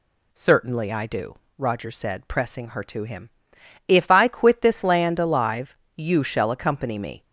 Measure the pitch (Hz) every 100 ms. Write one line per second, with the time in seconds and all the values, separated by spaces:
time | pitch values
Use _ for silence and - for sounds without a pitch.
0 | _ _ _ - - 147 120 120 104 107
1 | 110 98 - - _ - 131 117 113 -
2 | 107 92 _ - 120 - 117 113 98 117
3 | 110 95 117 _ _ _ - - - 180
4 | - 185 240 - 233 233 233 226 190 175
5 | 170 170 170 147 113 113 135 _ _ -
6 | 156 175 131 131 110 127 160 143 123 104
7 | 90 - _